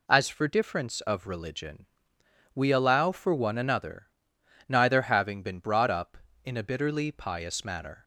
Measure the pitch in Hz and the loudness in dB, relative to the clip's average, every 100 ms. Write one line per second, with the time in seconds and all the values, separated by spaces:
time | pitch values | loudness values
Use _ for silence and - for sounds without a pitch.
0 | - 135 - - 151 214 214 180 123 - | 4 2 2 -4 0 0 -2 -6 -6 -6
1 | - 101 - 87 - 78 80 78 - _ | -4 -4 -4 -8 -8 -8 -12 -14 -20 _
2 | _ _ _ _ _ - 135 131 127 131 | _ _ _ _ _ -2 2 4 4 4
3 | 175 185 185 156 107 113 131 120 - - | 2 0 0 0 0 -2 -2 -2 -4 -14
4 | _ _ _ _ _ _ - 127 123 131 | _ _ _ _ _ _ 0 4 6 4
5 | 127 107 101 101 95 90 107 107 123 87 | 4 2 2 -4 -8 -8 0 2 2 0
6 | 87 - - _ - 120 104 127 147 151 | -4 -14 -20 _ -8 -8 -4 -2 -2 -2
7 | 151 - 95 87 85 - 104 87 76 - | -4 -6 -6 -6 -6 -6 -6 -8 -8 -14